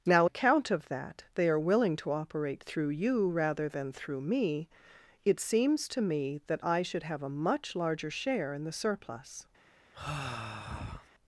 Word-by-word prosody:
Now, 175 Hz, -1 st, +8 dB
account 255 Hz, -, +5 dB
of 160 Hz, -7 st, 0 dB
that 130 Hz, -2 st, -8 dB
they 175 Hz, -2 st, +4 dB
are 155 Hz, -1 st, +4 dB
willing 185 Hz, 0 st, +4 dB
to 145 Hz, -, -3 dB
operate 150 Hz, -2 st, -3 dB
through 150 Hz, -3 st, -2 dB
you 205 Hz, -, +2 dB
rather 155 Hz, -3 st, +1 dB
than 135 Hz, -1 st, -5 dB
through 135 Hz, 0 st, -7 dB
me, 165 Hz, -, 0 dB, 0.6 s
it 195 Hz, -, +5 dB
seems 285 Hz, +7 st, +3 dB
to 255 Hz, -, -1 dB
me 150 Hz, -6 st, -1 dB
that 160 Hz, -, -2 dB
I 170 Hz, +1 st, +2 dB
should 180 Hz, -2 st, -4 dB
have 155 Hz, -3 st, -6 dB
a 135 Hz, -, -5 dB
much 180 Hz, -, -1 dB
larger 160 Hz, -3 st, -2 dB
share 235 Hz, -, -1 dB
in 145 Hz, +2 st, -7 dB
the 160 Hz, -, -5 dB
surplus. 205 Hz, +3 st, -5 dB
165 Hz, 160 wpm, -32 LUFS, 150-200 Hz, 0.6 s, Now